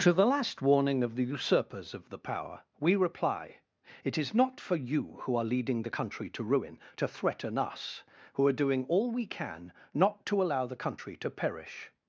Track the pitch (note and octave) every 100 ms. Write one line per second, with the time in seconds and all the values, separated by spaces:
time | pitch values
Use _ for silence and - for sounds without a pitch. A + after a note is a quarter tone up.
0 | F3+ E3+ G#3+ C#4+ B3 - C3+ C#3+ C#3 C3+
1 | A#2+ A#2 B2 C3 - E3 A2+ G2+ E2+ G2
2 | - - - G2 D#2 F2+ _ _ D#3 G3
3 | F3+ - D#3 F#2+ D#2 - _ _ - -
4 | C#3 C#3+ C#3+ G#3+ B3+ - - F3 B2 D3+
5 | F2+ - - A#2+ A2+ B2+ A#2+ A#2 A2 -
6 | A2+ - G2+ - A2 C3+ D#2+ - - -
7 | C3+ - F3+ - A2+ A#2 B2+ - - -
8 | - - - - C#3 B2+ C#3 C3 B2+ F3+
9 | A#3+ A#3+ G#3+ - C3 E2 E2+ - - C#3+
10 | G3 - - G3+ F#3 C#3 B2+ B2+ D3 A#2
11 | - E2+ C3+ - D3 G2+ D#2+ - - _